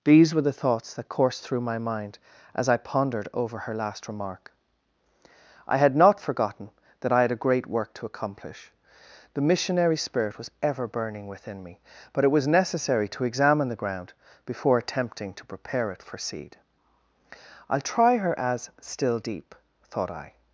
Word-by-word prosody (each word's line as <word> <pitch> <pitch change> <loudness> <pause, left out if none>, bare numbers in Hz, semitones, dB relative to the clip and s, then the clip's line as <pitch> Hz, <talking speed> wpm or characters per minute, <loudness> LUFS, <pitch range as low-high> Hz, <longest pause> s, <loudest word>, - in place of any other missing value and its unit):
These 155 +2 +9
were 155 - +3
the 145 -1 +1
thoughts 120 -4 -1
that 120 - -10
coursed 130 -2 +1
through 125 -3 -3
my 115 -1 -3
mind 110 -3 -6 0.4
as 130 - -1
I 120 -2 +5
pondered 130 -5 -2
over 115 -2 -3
her 110 - -7
last 105 -2 -6
remark. 100 -4 -9 1.2
I - - +2
had 140 -1 +5
not 195 +6 +8
forgotten 110 - -4 0.3
that 125 - -2
I 125 0 +6
had 120 0 +3
a 120 +2 -5
great 125 -1 +2
work 115 -1 -3
to 115 - -8
accomplish. 105 -2 -11 0.6
The 140 0 +1
missionary 175 -1 +3
spirit 110 -7 -2
was 115 - -11
ever 135 -5 -1
burning 110 -2 -6
within 100 0 -12
me, 90 +2 -17 0.3
but 140 - 0
it 140 - +6
was 150 -2 +3
necessary 165 - +2
to 125 - -4
examine 140 +3 +4
the 115 - -4
ground 95 -3 -7 0.3
before 130 -3 +2
attempting 115 -5 -5
to - - -16
prepare - - -4
it - - -14
for - - -14
seed. - - -8 1.1
I'll 135 +1 +1
try 240 - +4
her 175 -5 -1
as 125 -1 -2
"still 125 -5 -2
deep," - - -9 0.3
thought - - -5
I. - - -12
125 Hz, 170 wpm, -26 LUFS, 110-145 Hz, 1.2 s, These